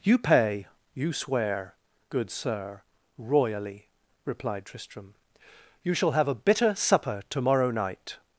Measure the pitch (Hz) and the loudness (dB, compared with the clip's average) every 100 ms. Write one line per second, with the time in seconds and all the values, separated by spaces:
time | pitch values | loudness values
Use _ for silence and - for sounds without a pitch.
0 | 190 240 - 147 110 104 98 _ _ - | 4 2 6 4 4 -2 -10 _ _ -6
1 | 139 - - 131 107 98 95 _ _ _ | -4 -4 -2 0 0 -2 -4 _ _ _
2 | _ 127 107 - 127 104 98 101 _ _ | _ -4 -4 -6 -6 -6 -8 -14 _ _
3 | _ - 117 143 120 104 104 101 _ _ | _ -16 2 2 2 -2 -8 -12 _ _
4 | _ _ - 123 123 101 98 113 - - | _ _ -10 -6 -6 -6 -10 -16 -16 -16
5 | 98 _ _ _ - - - _ 175 180 | -18 _ _ _ -20 -20 -20 _ -4 0
6 | 170 139 143 120 - 214 233 196 - 190 | 2 2 0 2 2 4 2 0 2 2
7 | - 101 - 147 127 135 127 113 95 - | 2 -8 -6 -2 2 2 2 0 -4 -6
8 | - - _ | -16 -18 _